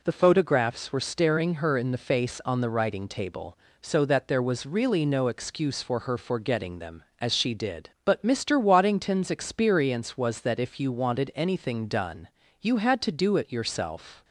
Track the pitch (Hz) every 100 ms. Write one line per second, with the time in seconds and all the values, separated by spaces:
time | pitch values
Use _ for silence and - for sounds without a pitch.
0 | - - 180 180 165 135 113 - - 135
1 | - - 160 160 170 160 156 131 127 123
2 | - 131 123 - - 127 120 113 110 101
3 | 98 - 92 82 85 - _ _ - 160
4 | 143 135 - 135 123 123 139 190 254 185
5 | 147 135 127 - - - 147 - - 120
6 | - 120 - 120 107 120 92 87 82 82
7 | _ _ 120 - 131 107 104 82 - _
8 | - 185 220 269 - 294 202 185 202 202
9 | - 190 180 165 - - 226 185 135 120
10 | 113 - 120 117 123 113 127 - 135 120
11 | 123 120 135 - 175 185 - 117 107 110
12 | 90 82 82 _ _ _ 208 247 226 262
13 | - 147 196 185 - 117 110 - 85 82
14 | - - _